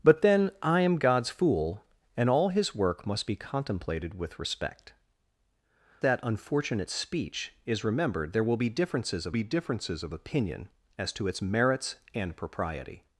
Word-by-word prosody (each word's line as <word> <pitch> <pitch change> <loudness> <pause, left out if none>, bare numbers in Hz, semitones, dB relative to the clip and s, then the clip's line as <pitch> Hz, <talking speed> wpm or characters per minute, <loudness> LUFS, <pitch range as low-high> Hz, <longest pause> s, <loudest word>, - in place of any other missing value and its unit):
But 155 0 +9
then 200 -2 +6
I 165 +3 +4
am 180 -1 +5
God's 125 -4 +4
fool, 85 - +1 0.3
and 120 +1 +3
all 155 +10 +5
his 200 -4 +1
work 95 -3 0
must 105 +1 -1
be 110 - -2
contemplated 90 - -4
with 85 -3 -8
respect. - - -5 1.1
That - - +3
unfortunate 120 -1 -1
speech - - -4
is 115 -2 -2
remembered 80 -8 0
there 110 0 +3
will 120 +1 +2
be 120 0 +1
differences 120 - -1
of - - -7
be 115 -1 0
differences 110 - -3
of - - -8
opinion - - -3 0.3
as - - -2
to 95 - -3
its 90 - -4
merits 125 +7 +2 0.2
and 85 -4 -4
propriety. - - -7
115 Hz, 160 wpm, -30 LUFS, 100-150 Hz, 1.1 s, But